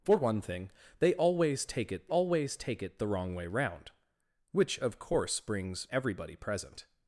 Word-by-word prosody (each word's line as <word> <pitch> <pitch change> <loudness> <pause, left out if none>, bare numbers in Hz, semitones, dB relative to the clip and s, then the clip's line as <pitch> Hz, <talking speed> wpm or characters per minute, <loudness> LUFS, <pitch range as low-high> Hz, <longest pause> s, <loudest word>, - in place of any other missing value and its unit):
For 205 +3 +8
one 110 - +1
thing, 90 +1 -7 0.3
they 165 +3 +7
always 165 -4 +4
take 120 -9 -3
it 95 - -7
always 170 -4 +2
take 120 -8 -5
it 95 - -8
the 110 - -1
wrong 90 -3 -2
way 90 -1 -6
round - - -2 0.6
which - - +3
of - - -1
course - - +1
brings 95 -4 -4
everybody 130 -6 -2
present - - -6
110 Hz, 170 wpm, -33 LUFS, 95-155 Hz, 0.6 s, For